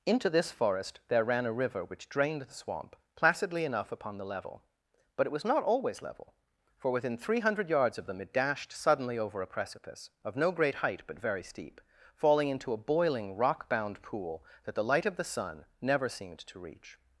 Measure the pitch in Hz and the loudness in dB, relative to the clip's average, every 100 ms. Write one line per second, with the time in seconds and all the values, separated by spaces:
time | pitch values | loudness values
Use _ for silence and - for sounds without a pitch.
0 | - 247 196 160 170 - 107 95 98 - | 2 2 4 4 2 0 2 2 -4 -12
1 | _ 120 113 123 120 113 127 95 90 92 | _ 2 4 2 2 0 0 -2 -6 -10
2 | - 139 143 156 131 - - 82 - - | -4 0 2 0 -10 -12 -8 -6 -8 -18
3 | _ - 165 175 190 170 156 113 98 110 | _ 4 4 4 -2 -2 0 -2 -2 -8
4 | 107 101 98 95 - - _ _ _ _ | -8 -8 -6 -6 -8 -16 _ _ _ _
5 | _ - 139 147 208 285 190 247 170 95 | _ 0 0 0 2 2 4 2 0 -4
6 | 69 - - _ _ _ _ _ 135 123 | -10 -12 -18 _ _ _ _ _ -2 0
7 | 127 117 - 233 220 208 170 151 120 - | -2 -4 0 2 2 0 0 4 2 0
8 | - 95 95 127 139 139 - - 165 147 | -8 -8 -2 0 0 -2 -8 0 2 2
9 | 123 117 107 98 92 - 98 - - - | 2 -2 -4 -4 -6 -4 -6 -8 -14 -14
10 | - _ 107 104 170 165 147 - 139 92 | -18 _ -8 0 0 2 0 2 -2 -4
11 | - 78 113 95 - - 80 - _ _ | -10 -4 -2 -2 -6 -12 -14 -16 _ _
12 | - _ 151 147 143 135 135 110 110 156 | -20 _ 4 6 4 -2 -4 -4 0 2
13 | 170 127 98 95 127 160 - 117 104 98 | 2 0 -4 2 2 2 0 0 0 -6
14 | - 110 85 80 - - - 107 110 147 | -8 -6 -6 -8 -12 -12 -6 -2 2 2
15 | 208 175 - - 92 78 - _ 123 139 | 2 -4 -6 -4 -6 -8 -18 _ 0 0
16 | 127 - 92 82 - 95 85 - - - | 0 -6 -12 -14 -16 -14 -14 -14 -20 -20
17 | _ _ | _ _